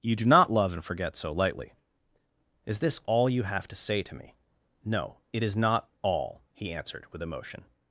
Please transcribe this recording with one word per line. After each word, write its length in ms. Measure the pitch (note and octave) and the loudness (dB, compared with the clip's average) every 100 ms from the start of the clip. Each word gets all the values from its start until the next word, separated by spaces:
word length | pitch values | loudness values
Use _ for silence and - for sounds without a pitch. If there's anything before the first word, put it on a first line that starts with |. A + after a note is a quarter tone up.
You 140 | A2+ | 0
do 100 | A2 | 2
not 260 | A2+ D#3+ F3 | 6 6 6
love 220 | A2 G2 | 4 2
and 100 | E2+ | -2
forget 320 | - F2+ E2+ | -8 -6 -4
so 160 | - D#2+ | -4 -4
lightly." 420 | D#2+ F#2+ - A#1 _ _ _ _ _ _ _ _ _ | 2 2 0 -12 _ _ _ _ _ _ _ _ _
"Is 140 | - G#2 | -8 -2
this 220 | D#3+ - | -2 -2
all 240 | - A#2 B2+ | 0 2 4
you 140 | B2 | 0
have 240 | G2 G2 - | -2 -4 -6
to 80 | |
say 260 | - - G#2 | -6 -2 -2
to 120 | F2 | -4
me?" 200 | - - _ _ _ _ _ | -12 -16 _ _ _ _ _
"No, 340 | G#2+ G#2+ A#1+ - _ | -2 -2 -2 -12 _
it 120 | A#2 | -2
is 120 | A2 | 0
not 340 | G2+ A2+ A#2 - _ | 2 2 2 -2 _
all," 400 | G2+ E2 C2 - _ | 0 0 -2 -10 _
he 200 | - G2+ | -12 -8
answered, 320 | D#2+ - - - | -8 -8 -12 -14
with 100 | E2+ | -10
emotion. 440 | E2 C#2 - - F#2 _ _ | -8 -8 -10 -16 -18 _ _